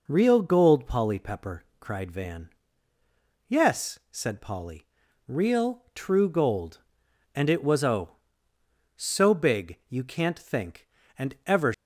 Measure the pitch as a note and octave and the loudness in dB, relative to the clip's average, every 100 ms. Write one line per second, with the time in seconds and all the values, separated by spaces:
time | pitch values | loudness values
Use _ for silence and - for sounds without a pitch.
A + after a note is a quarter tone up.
0 | - D#3 A#3+ A#3+ F3+ F3+ E3+ D3 B2+ B2 | 0 2 4 4 4 6 6 6 2 -2
1 | A2 G2 - G2+ G2 E2 _ _ - G2 | -2 -4 -6 -10 -10 -12 _ _ -10 -8
2 | F#2 F2+ F2+ E2+ E2 _ _ _ _ _ | -8 -8 -10 -12 -16 _ _ _ _ _
3 | _ _ _ _ _ C#4+ D4+ - - - | _ _ _ _ _ 2 2 0 -10 -14
4 | _ - A#2 G2+ - F#2+ E2+ D#2+ _ _ | _ -8 -6 -8 -10 -10 -10 -14 _ _
5 | _ _ - C3+ G#3+ A#3+ A#3 B3 _ - | _ _ -8 -2 0 0 0 -4 _ -14
6 | - F#3+ G3 E3 C#3+ G2+ E2 - _ _ | 0 2 2 2 0 0 -6 -14 _ _
7 | _ _ _ - D3 E3 C#3+ D3+ C3+ G#2+ | _ _ _ -2 0 2 2 2 2 0
8 | E2+ _ _ _ _ _ _ _ _ _ | -4 _ _ _ _ _ _ _ _ _
9 | - - G3+ F#3 D3 G#2+ E2+ - _ B2 | -8 2 2 4 2 0 -6 -18 _ -8
10 | B2+ - E3+ E3+ - C3 F2 - _ _ | -8 -4 -4 -4 -6 -6 -6 -14 _ _
11 | _ - C3+ - - G3 C#3+ G#2+ | _ -10 -10 -8 -2 2 2 0